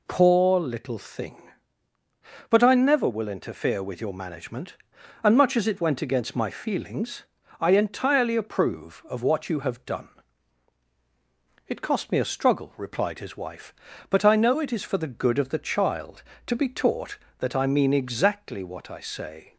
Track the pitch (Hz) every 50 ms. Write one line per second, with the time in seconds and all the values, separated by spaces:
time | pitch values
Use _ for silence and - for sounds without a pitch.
0 | _ - - - 180 180 180 180 185 185 185 180 170 135 117 113 - - 120 101
1 | - - - - 101 82 - - - - - _ _ _ _ _ _ _ _ _
2 | _ _ _ _ _ - - - - _ - 220 233 247 262 247 254 277 302 269
3 | 226 135 104 110 113 104 98 92 - - 101 - - 135 110 98 95 98 92 -
4 | 117 104 92 92 95 90 85 82 - - 107 120 180 - - _ _ _ _ _
5 | - - - - - 214 220 262 285 254 - 240 180 220 196 - 170 160 143 -
6 | 151 127 135 127 117 - - 127 113 98 - - - 220 208 143 95 101 107 139
7 | 226 - - - - _ _ _ _ _ - - 160 175 190 202 214 202 - -
8 | - 269 294 269 247 233 233 233 214 _ - - 170 123 87 78 78 82 - -
9 | - - 131 123 117 135 156 151 - - 165 139 123 135 120 - _ - 107 -
10 | - - _ _ _ _ _ _ _ _ _ _ _ _ _ _ _ _ _ _
11 | _ _ _ _ _ _ _ _ _ _ _ _ _ _ 254 - - - 294 -
12 | - - 180 143 117 - - - - 262 196 123 90 73 _ - 101 - - -
13 | 104 87 85 - 104 95 - - 92 80 85 - - - _ _ - - - -
14 | - _ - 190 - 208 214 214 220 233 277 311 311 - 247 202 - - - 175
15 | 160 143 120 _ - 123 120 143 135 - - 151 - - - 208 196 147 90 80
16 | 78 78 - - - - - - _ - 240 240 285 254 262 - - 220 90 80
17 | 87 - - - _ _ _ _ - 127 - 131 135 135 139 143 139 135 143 143
18 | 131 123 120 113 160 202 202 _ _ - 120 101 92 87 90 87 - - 92 80
19 | - - - - 92 78 78 78 78 - _